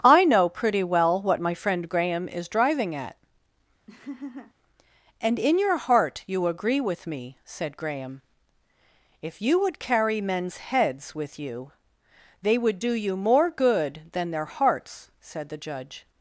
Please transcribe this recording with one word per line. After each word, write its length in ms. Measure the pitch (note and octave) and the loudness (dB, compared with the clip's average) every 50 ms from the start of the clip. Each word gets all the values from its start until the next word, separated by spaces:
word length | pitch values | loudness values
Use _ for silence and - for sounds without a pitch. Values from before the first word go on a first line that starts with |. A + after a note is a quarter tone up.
| - | 10
I 220 | B3 D4 F4 F#4+ | 10 8 10 8
know 240 | E4 A#3+ G3 F3 F3 | 6 6 6 4 4
pretty 340 | - - - A3 G3+ G3+ F#3 | 0 -2 -2 -2 0 0 -2
well 380 | F3 F3+ E3+ E3 E3 F3 G3 | 2 2 4 4 4 2 0
what 180 | G3 G3+ F3+ - | 2 0 0 0
my 140 | E3+ E3+ F3 | 0 -4 -4
friend 340 | - - G#3 F#3 F3 E3+ | -2 -2 -2 -2 -2 -4
Graham 400 | E3 - E3+ E3+ F3+ E3+ E3+ F3+ | -2 -2 -2 0 0 -2 -4 -6
is 220 | - - F3 E3+ - | -6 -8 -10 -10 -4
driving 460 | - A3 A#3+ C#4 D#4 C#4+ A3 F3 D#3 | 0 2 2 2 0 -2 -4 -4 -6
at." 220 | C#3+ B2+ F#2+ - _ _ _ _ _ _ _ _ _ _ _ _ _ _ - - - - C#4 C#4 - C#4 C#4 A#3+ - G#3 G#3+ _ _ _ _ _ _ _ _ _ _ _ _ _ _ | -8 -10 -10 -14 _ _ _ _ _ _ _ _ _ _ _ _ _ _ -20 -20 -18 -16 -16 -14 -12 -14 -14 -14 -16 -20 -20 _ _ _ _ _ _ _ _ _ _ _ _ _ _
"And 200 | - A3+ A#3+ A3+ | -2 -2 -2 0
in 180 | - C#4+ D#4+ | 2 2 2
your 200 | F#4 G4+ G4+ F4+ | 2 2 2 0
heart 460 | D4+ - - B3 A3+ F3 C3+ _ - - | -2 2 4 4 4 4 2 _ -12 -10
you 180 | - F#3+ F#3 F3 | -4 -2 0 0
agree 340 | F3 E3+ E3 - A3 C4 C#4+ | -2 -2 -2 -2 -2 0 0
with 280 | C4+ G3+ E3+ - - | 0 -2 -4 -4 -6
me," 320 | E3 D#3 C3 B2 B2 C3+ _ _ | -8 -8 -8 -10 -12 -16 _ _
said 320 | - - - F3 D3 C#3 | -20 -8 -8 -8 -8 -6
Graham. 460 | - D#3+ D#3 D3 C3+ C3 C3 C3+ C3+ _ _ _ _ _ _ _ _ _ _ _ _ _ _ _ _ _ _ _ _ | -8 -6 -6 -6 -6 -8 -10 -12 -14 _ _ _ _ _ _ _ _ _ _ _ _ _ _ _ _ _ _ _ _
"If 220 | - E3 - - | -12 -12 -10 -4
you 180 | G3+ B3+ D#4+ F#4 | -2 0 0 2
would 180 | G4+ F#4+ - _ | 0 -2 -4 _
carry 420 | - - B3 A3 A3 A3 A3 G#3+ | -4 0 0 2 2 0 -2 -2
men's 360 | G3+ G3 F#3 F3+ F3+ F3+ - | -2 -2 -2 -2 -4 -6 -8
heads 580 | - - - B3+ C4 A3 D3 B2+ C#3 - - - | -12 -10 -2 0 2 2 2 0 -6 -14 -12 -8
with 240 | D3+ D3+ C#3 - - | -8 -8 -8 -8 -10
you 320 | D3 C3+ A#2 A#2+ C3 C#3+ _ _ _ _ _ _ _ _ _ _ _ _ _ _ - | -8 -8 -8 -8 -10 -14 _ _ _ _ _ _ _ _ _ _ _ _ _ _ 0
they 160 | G#3 A3+ B3 | 0 0 2
would 240 | A#3 A3+ G#3 F3+ | 2 0 0 0
do 140 | A3 A#3+ A#3+ | -2 -2 -2
you 220 | A3+ G#3 G3 F#3+ | -2 -2 -4 -4
more 360 | F#3+ G3 G#3+ A#3+ C#4 E4 F4 | -2 2 4 4 4 4 2
good 580 | E4 - C4 B3 A3+ F3+ D#3 C#3 C#3+ D#3+ D#3 - - | 0 0 2 2 2 2 0 -2 -4 -10 -20 -8 -6
than 180 | F3+ F3 E3+ | -4 -4 -4
their 140 | E3 D#3 D#3 | -4 -6 -6
hearts," 680 | - - - - C4 D#3+ - - - - - - _ _ _ | -6 -2 2 2 2 2 2 -6 -14 -20 -20 -20 _ _ _
said 300 | _ - - E3 D3+ D3 | _ -12 -10 -10 -8 -8
the 80 | D#3 | -10
judge. 460 | D3 - D#3 D3 C3 C3 C#3+ - - - _ _ _ | -12 -10 -8 -8 -8 -10 -12 -16 -20 -20 _ _ _